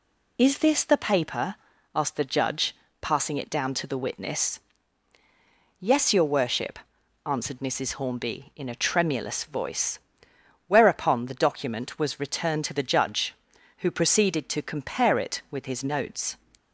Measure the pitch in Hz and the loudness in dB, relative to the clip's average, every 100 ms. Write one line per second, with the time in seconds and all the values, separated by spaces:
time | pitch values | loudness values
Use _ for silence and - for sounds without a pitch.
0 | _ _ _ - 262 269 311 294 - 285 | _ _ _ 2 2 4 2 2 2 2
1 | - 196 160 123 156 202 _ _ _ 156 | 4 0 2 -2 -4 -6 _ _ _ -2
2 | 143 - 135 147 113 156 - - _ _ | -2 -2 0 2 0 0 -6 -6 _ _
3 | - 151 - 143 - 151 139 165 143 135 | -2 0 0 -4 -2 -2 -2 -4 -6 -4
4 | 127 - 92 - - - _ _ _ _ | -4 -6 -8 -4 -4 -6 _ _ _ _
5 | _ _ _ _ _ _ _ _ 190 285 | _ _ _ _ _ _ _ _ 2 2
6 | - 202 151 143 123 - - - - _ | 4 4 4 2 0 -2 -6 -10 -20 _
7 | _ _ 156 135 - 127 135 - 131 - | _ _ -4 -2 -4 -6 -6 -4 -6 -4
8 | 131 123 120 107 131 - 131 120 - 175 | -6 -4 -6 -8 -12 -12 -10 -4 0 2
9 | 170 127 - - - 113 78 - - - | 2 0 -4 -8 -6 -4 -4 -4 -6 -6
10 | _ _ _ _ _ _ _ 202 220 - | _ _ _ _ _ _ _ 8 8 6
11 | 165 123 123 131 151 - 127 113 127 - | 0 0 -2 0 0 0 -6 -4 -8 -4
12 | 151 - 143 - 165 156 151 143 131 160 | -4 -2 -6 -2 -2 -2 -2 -4 2 2
13 | 110 107 - - _ _ _ _ 180 - | 2 -2 -6 -8 _ _ _ _ -4 0
14 | 170 - 202 160 - 151 - 151 - - | 2 4 2 0 -4 -8 -6 -8 -6 0
15 | 240 123 95 - _ 139 131 127 135 147 | 2 2 0 -8 _ -10 -6 -6 -2 -4
16 | 113 - - - _ _ _ | -4 -6 -8 -10 _ _ _